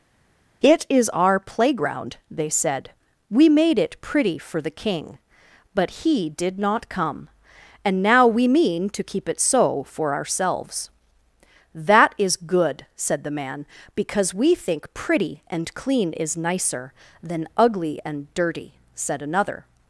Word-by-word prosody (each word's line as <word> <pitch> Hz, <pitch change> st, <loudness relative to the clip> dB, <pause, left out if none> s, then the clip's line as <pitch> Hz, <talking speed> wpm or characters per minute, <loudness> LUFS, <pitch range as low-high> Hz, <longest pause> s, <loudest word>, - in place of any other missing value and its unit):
"It 320 Hz, +1 st, +6 dB
is 250 Hz, -3 st, +4 dB
our 190 Hz, +3 st, +3 dB
playground!" 225 Hz, -, -2 dB
they 155 Hz, -1 st, -5 dB
said. 155 Hz, -, -1 dB, 0.4 s
"We 280 Hz, +10 st, +7 dB
made 315 Hz, +4 st, +4 dB
it 485 Hz, -, -3 dB
pretty 285 Hz, -, -1 dB
for 165 Hz, -, -7 dB
the 160 Hz, +1 st, -6 dB
King, 175 Hz, +1 st, -6 dB, 0.6 s
but -, -, -2 dB
he 290 Hz, -, +1 dB
did 180 Hz, +5 st, -5 dB
not 210 Hz, +3 st, -1 dB
come, -, -, -5 dB, 0.5 s
and 190 Hz, -2 st, +1 dB
now 240 Hz, +5 st, +7 dB
we 235 Hz, +2 st, +2 dB
mean 225 Hz, -, +2 dB
to 200 Hz, -, -6 dB
keep 190 Hz, -2 st, -8 dB
it 160 Hz, -, -4 dB
so 225 Hz, -, +4 dB
for 145 Hz, +2 st, -4 dB
ourselves." -, -, -3 dB, 0.8 s
"That 205 Hz, +8 st, +6 dB
is 190 Hz, -6 st, +2 dB
good!" 175 Hz, -1 st, -1 dB
said 150 Hz, -, -2 dB
the 150 Hz, 0 st, -6 dB
man. 145 Hz, 0 st, -8 dB, 0.3 s
"Because 200 Hz, -2 st, -1 dB
we 275 Hz, -, +3 dB
think 345 Hz, -, -6 dB
pretty 160 Hz, -, -2 dB
and 165 Hz, -2 st, -6 dB
clean 235 Hz, -11 st, -1 dB
is 160 Hz, +1 st, -3 dB
nicer 165 Hz, -6 st, -2 dB, 0.3 s
than 165 Hz, -2 st, -7 dB
ugly 195 Hz, -9 st, +2 dB
and 145 Hz, -1 st, -9 dB
dirty!" 165 Hz, -, -4 dB, 0.2 s
said 140 Hz, -, -4 dB
another. 185 Hz, +7 st, -2 dB
185 Hz, 145 wpm, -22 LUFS, 155-230 Hz, 0.8 s, We